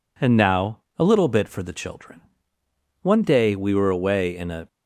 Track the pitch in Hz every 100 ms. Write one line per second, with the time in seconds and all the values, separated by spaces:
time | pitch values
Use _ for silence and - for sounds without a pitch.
0 | _ _ 131 117 101 92 101 110 _ -
1 | 170 214 160 107 98 - 90 - - -
2 | - - _ _ _ _ _ _ _ _
3 | 180 220 208 131 110 101 101 98 98 90
4 | 95 101 90 87 87 82 82 _